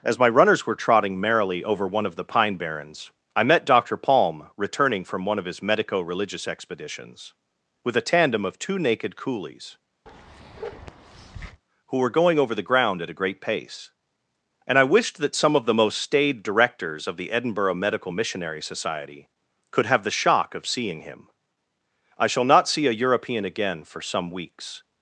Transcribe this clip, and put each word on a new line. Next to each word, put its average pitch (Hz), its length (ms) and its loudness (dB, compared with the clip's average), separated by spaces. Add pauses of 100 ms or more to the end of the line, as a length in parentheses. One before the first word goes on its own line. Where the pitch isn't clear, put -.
As 120 160 -2
my 123 100 6
runners 156 360 6
were 113 100 -2
trotting 101 440 2
merrily 98 440 0
over 101 240 -2
one 104 200 -2
of 87 80 -6
the 92 80 -8
pine 107 320 0
barrens, 78 560 -10 (240)
I 107 80 2
met 151 220 4
Doctor 120 320 4
Palm 87 480 0 (120)
returning 104 480 -2
from 92 200 -6
one 104 120 -2
of 92 80 -6
his 90 160 -10
medico 104 400 -2
religious 90 460 -6
expeditions, - 880 -14 (500)
with 120 120 -4
a 117 60 4
tandem 135 420 2
of 92 140 -6
two 190 220 -4
naked 113 360 -2
coolies, 90 600 -10 (2000)
who 131 100 -4
were 127 120 2
going 165 300 4
over 117 160 2
the 101 80 -4
ground 110 380 2
at 80 80 -8
a 78 80 -14
great 95 220 -2
pace, 82 520 -8 (760)
and 127 140 4
I 135 40 6
wished 185 340 2
that 143 180 -2
some 151 200 2
of 123 100 2
the 117 80 2
most 110 260 2
staid 143 420 0
directors 98 640 0
of 87 120 -6
the 90 140 -6
Edinburgh 104 440 -2
Medical 101 360 -4
Missionary 87 520 -6
Society 73 680 -10 (420)
could 123 160 0
have 110 180 2
the 104 60 -2
shock - 440 0
of 90 120 -10
seeing 92 360 -6
him! 71 260 -18 (920)
I 113 100 2
shall 123 180 0
not 151 220 6
see 151 180 -2
a 123 60 2
European 123 520 0
again 92 400 -4
for - 160 -14
some 90 300 -4
weeks. - 540 -14 (180)